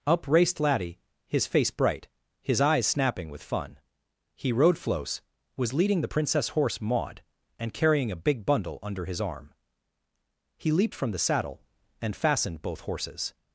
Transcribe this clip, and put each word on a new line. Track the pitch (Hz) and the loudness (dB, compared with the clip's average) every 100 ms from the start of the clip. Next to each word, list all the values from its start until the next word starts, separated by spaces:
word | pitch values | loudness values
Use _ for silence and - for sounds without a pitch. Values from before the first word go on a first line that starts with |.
| - | 2
Up | 170 139 | 0 4
raced | 160 175 - | 4 4 2
Laddie, | 151 123 87 85 _ _ _ | 2 2 -2 -8 _ _ _
his | - | -2
face | - 160 123 | 2 2 2
bright, | - 127 73 - _ _ _ | 2 0 0 -10 _ _ _
his | - 113 | -2 2
eyes | 143 147 - | 4 2 2
snapping | 151 135 - 80 | 0 0 -2 -8
with | 71 | -10
fun. | - 107 73 69 _ _ _ _ _ | -4 -4 -4 -12 _ _ _ _ _
He | _ 135 | _ -2
rode | 117 160 175 | 4 4 4
Flos, | 120 82 71 - _ _ _ | -2 -2 -2 -8 _ _ _
was | - 117 | -4 -2
leading | 135 196 190 | 0 2 2
the | 120 | 0
Princess' | 151 151 151 - | -2 0 -2 0
horse | - 135 - | 0 0 0
Maud, | 107 120 73 - _ _ _ _ | -2 -2 -2 -12 _ _ _ _
and | 117 | -8
carrying | - 160 151 120 | 0 2 4 0
a | 87 | 0
big | 151 131 101 | 0 0 0
bundle | 139 85 73 | 0 0 -6
under | 104 95 85 | -6 -6 -4
his | 90 | -2
arm. | 98 71 71 _ _ _ _ _ _ _ _ _ _ _ | -4 -6 -12 _ _ _ _ _ _ _ _ _ _ _
He | 160 | 0
leaped | 156 220 | 2 0
from | - 123 | 0 -4
the | 92 | -2
saddle | - 143 80 65 _ _ _ _ | 0 -2 -2 -10 _ _ _ _
and | 110 - | -6 0
fastened | 156 143 95 82 | 2 2 -2 -4
both | 92 82 | -6 -6
horses. | - 85 - - - _ _ | -6 -6 -6 -8 -10 _ _